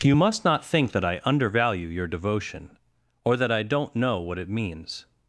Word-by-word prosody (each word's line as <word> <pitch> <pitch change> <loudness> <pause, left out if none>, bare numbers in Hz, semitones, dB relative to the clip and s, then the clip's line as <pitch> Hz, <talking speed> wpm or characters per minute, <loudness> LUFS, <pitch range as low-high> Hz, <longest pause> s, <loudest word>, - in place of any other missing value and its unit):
You 140 0 +7
must 215 +8 +4
not 155 -4 +3
think 150 - +2
that 100 -2 0
I 85 0 -1
undervalue 115 - +2
your 90 +2 -5
devotion, 100 +5 -5 0.5
or 120 +1 +4
that 125 -2 +1
I 110 -1 +2
don't 145 +7 -2
know 120 -3 0
what 90 +1 -7
it 90 - -8
means.' 95 -7 -6
115 Hz, 195 wpm, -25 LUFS, 90-140 Hz, 0.5 s, You